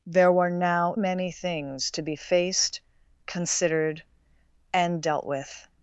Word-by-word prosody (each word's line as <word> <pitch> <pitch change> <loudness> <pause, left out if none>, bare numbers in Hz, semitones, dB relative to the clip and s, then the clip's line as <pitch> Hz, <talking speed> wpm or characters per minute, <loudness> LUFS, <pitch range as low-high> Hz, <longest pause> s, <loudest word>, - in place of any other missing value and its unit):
There 180 0 +6
were 180 0 +4
now 175 0 +1
many 185 -3 -1
things 150 -7 -4
to 165 - -4
be 155 -1 -5
faced, 180 - +2 0.5
considered, 165 -2 0 0.7
and 175 -2 +1
dealt 155 -2 -1
with. 140 0 -7
175 Hz, 125 wpm, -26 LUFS, 155-180 Hz, 0.7 s, There